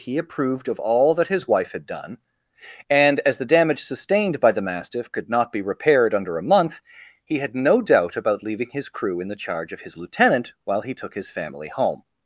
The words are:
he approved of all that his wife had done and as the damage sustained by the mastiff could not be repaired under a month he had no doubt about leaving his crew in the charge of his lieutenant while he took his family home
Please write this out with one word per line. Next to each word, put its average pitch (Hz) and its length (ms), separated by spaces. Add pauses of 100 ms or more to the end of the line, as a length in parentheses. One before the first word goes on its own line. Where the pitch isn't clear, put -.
he 127 160
approved 131 500
of 113 120
all 123 360
that 165 120
his 190 200
wife 95 260
had 82 120
done 80 320 (720)
and 143 300
as 135 180
the 135 80
damage 156 380
sustained 190 560
by 117 120
the 104 100
mastiff 95 500
could 104 180
not 117 220
be 104 100
repaired 110 520
under 90 240
a 82 60
month 165 380 (420)
he 156 160
had 131 160
no 151 260
doubt 98 360
about 107 260
leaving 107 280
his 139 180
crew 90 320
in 92 60
the 101 80
charge 85 360
of 95 100
his - 160
lieutenant 127 560 (100)
while 101 180
he 127 120
took - 200
his 98 160
family 76 400
home 101 340 (220)